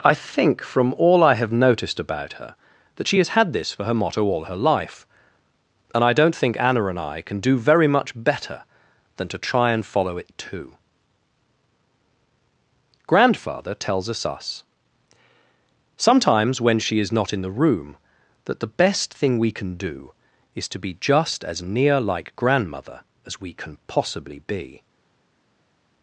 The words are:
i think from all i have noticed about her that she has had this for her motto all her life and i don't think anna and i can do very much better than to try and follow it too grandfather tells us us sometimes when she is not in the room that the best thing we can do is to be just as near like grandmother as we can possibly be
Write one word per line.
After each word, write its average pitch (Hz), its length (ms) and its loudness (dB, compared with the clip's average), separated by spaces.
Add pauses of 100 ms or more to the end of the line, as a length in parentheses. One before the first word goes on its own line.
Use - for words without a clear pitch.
i 147 120 6
think - 480 0
from 127 340 0
all 175 260 6
i 143 120 6
have 110 160 -2
noticed 117 480 2
about 76 340 -8
her 58 220 -16 (400)
that - 120 -6
she 196 120 2
has 175 120 2
had 214 220 2
this 85 220 -4
for 101 100 -8
her 113 100 0
motto 107 300 0
all 87 200 0
her 90 120 -8
life 110 500 -2 (840)
and 120 120 2
i 120 80 6
don't 151 240 4
think 120 240 0
anna 123 260 2
and 90 140 -4
i 76 200 -8
can 101 200 -6
do 127 160 4
very 151 320 4
much 143 260 0
better 117 460 -4 (560)
than 90 120 -6
to - 100 -10
try 120 340 0
and 110 120 -2
follow 92 340 -2
it - 100 -12 (100)
too 73 360 -12 (2250)
grandfather 156 680 2
tells 95 340 -2
us 113 160 -6
us - 420 -8 (1300)
sometimes 131 640 4
when 113 180 4
she 107 220 0
is 98 100 -2
not 107 220 0
in 98 80 -4
the 95 100 -6
room 95 460 0 (480)
that - 160 -6
the - 60 -2
best - 480 0
thing 131 240 0
we 113 120 2
can 92 260 -8
do 71 340 -8 (440)
is 92 140 -8
to - 100 -10
be 92 220 -8
just 147 420 2
as 85 200 -8
near 131 400 0
like 90 340 -4
grandmother 107 640 -2 (260)
as - 140 -14
we 87 140 -10
can - 320 -14
possibly 73 600 -6
be 71 360 -8 (1200)